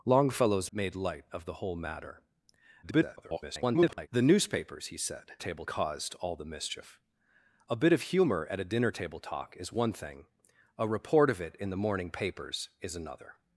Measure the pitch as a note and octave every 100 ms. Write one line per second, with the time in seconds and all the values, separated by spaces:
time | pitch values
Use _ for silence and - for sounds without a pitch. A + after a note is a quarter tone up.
0 | A#2 B2+ C#3 - A#2 G2 F2+ G#2 G2 F#2
1 | F#2 D2+ - F#2 E2 E2+ G2+ E2+ D#2+ D#2
2 | - - _ _ _ _ _ - - C3+
3 | - - - E2 D2+ - B2 A#2+ E3+ -
4 | D#2+ A#2+ B2+ G3+ - - D#2 D2+ - E2+
5 | - C2+ - - G2+ E2 - - E2 D2
6 | - - F2+ D#2+ D#2 D#2 - - - -
7 | _ _ _ _ _ _ _ A#2 D#3+ E3
8 | - F3+ F3 F2+ D#2 F#2+ F2+ A#2 A#2 -
9 | E2+ D#2 - C#2+ C#2 D#2 F2 A2 A#2 -
10 | D2+ C#2 - _ _ _ _ - A2 G#2+
11 | - D#3 C#3+ F2+ E2+ - G2+ F#2+ G#2+ G2
12 | F2 - G2 - C#2 - - _ F#2 E2+
13 | D2+ B1+ - - _